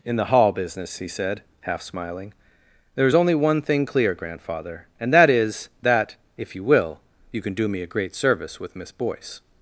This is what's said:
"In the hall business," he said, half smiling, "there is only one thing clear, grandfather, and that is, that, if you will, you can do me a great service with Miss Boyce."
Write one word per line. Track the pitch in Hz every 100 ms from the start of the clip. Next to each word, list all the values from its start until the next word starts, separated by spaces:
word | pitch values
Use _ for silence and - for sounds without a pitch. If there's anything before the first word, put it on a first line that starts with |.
"In | 117
the | 117
hall | 101 127 107
business," | 95 87 98 87 -
he | 92
said, | - 95 104 _ _
half | - 87
smiling, | - 92 87 90 101 _ _ _ _ _ _
"there | - 135
is |
only | 160 175
one | 160 151 156
thing | 139 143 139
clear, | 139 110
grandfather, | 85 82 85 - 82 82 82 - _
and | 120
that | 160 160
is, | 123 110 - - _
that, | 120 117 107 - _ -
if | 113
you | 95
will, | 104 143 82 78 _ _ -
you | 113
can | 101
do | 95 107
me | 98
a | 87
great | 110 92
service | - 135 98 78 -
with | 92
Miss | 92 87
Boyce." | - 120 - - - _ _